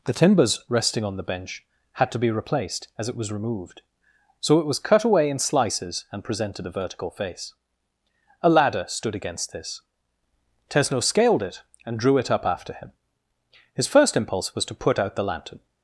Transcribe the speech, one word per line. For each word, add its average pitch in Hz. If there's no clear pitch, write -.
The 127
timbers 160
resting 117
on 98
the 95
bench 92
had -
to 117
be 117
replaced -
as 110
it -
was 110
removed; 104
so 151
it 160
was 147
cut 214
away 180
in 139
slices 107
and 104
presented 101
a 92
vertical 90
face. -
A 175
ladder 127
stood -
against 87
this. -
Tesno 135
scaled 208
it -
and 117
drew 135
it 123
up 107
after -
him. -
His -
first -
impulse 101
was 107
to -
put -
out 98
the 104
lantern 85